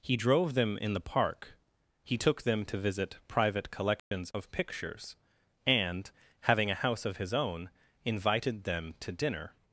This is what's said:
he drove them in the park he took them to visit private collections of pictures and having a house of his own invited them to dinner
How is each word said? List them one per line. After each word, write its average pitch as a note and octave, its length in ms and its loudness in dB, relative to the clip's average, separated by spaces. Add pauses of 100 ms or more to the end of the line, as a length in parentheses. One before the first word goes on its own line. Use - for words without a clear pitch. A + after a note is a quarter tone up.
he B2+ 160 2
drove C3+ 380 4
them A2 240 2
in G#2 140 0
the G2+ 140 -2
park - 440 0 (540)
he A#2+ 120 0
took - 260 2
them A2 240 2
to G#2 120 -4
visit G2 480 -2
private G#2 460 0
collections G2 580 -2
of - 220 -10
pictures - 640 -6 (500)
and F#2 420 0 (340)
having G#2+ 280 4
a F#2+ 100 -2
house A#2+ 240 -2
of G2+ 120 -2
his G2+ 180 -4
own F2+ 340 -2 (360)
invited G#2+ 580 0
them E2 380 -4
to - 100 -6
dinner D#2 440 -4 (180)